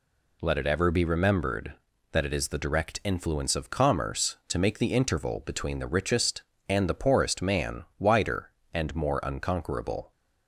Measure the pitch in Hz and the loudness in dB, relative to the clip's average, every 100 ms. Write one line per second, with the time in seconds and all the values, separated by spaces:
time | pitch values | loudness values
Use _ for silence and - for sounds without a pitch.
0 | _ _ _ _ 80 71 71 73 87 85 | _ _ _ _ 0 0 0 4 4 4
1 | 85 82 95 98 67 55 - - _ _ | 2 4 4 2 0 -4 -8 -16 _ _
2 | _ - 71 71 - 76 73 78 - - | _ -2 0 -2 -2 -4 0 0 -2 -6
3 | 101 90 85 76 67 76 69 - 139 90 | -4 -2 0 -2 0 -4 -4 2 2 2
4 | 53 - - - _ 165 98 - 113 113 | -2 -2 -4 -6 _ 0 0 2 0 2
5 | 131 80 64 53 - 73 73 69 64 87 | 2 0 -2 -4 -6 -4 -4 -4 -2 -2
6 | - 120 - - _ _ - 98 90 - | 2 0 0 -4 _ _ -2 0 2 0
7 | 135 123 69 - 92 98 58 58 - _ | 2 2 2 0 0 0 0 -6 -14 _
8 | 98 113 71 55 - _ _ 82 76 80 | 4 4 2 -4 -8 _ _ -4 -2 -2
9 | 73 69 69 67 - 92 - 64 57 52 | -2 -2 -4 -4 -2 -2 -2 -4 -4 -6
10 | - _ _ _ | -8 _ _ _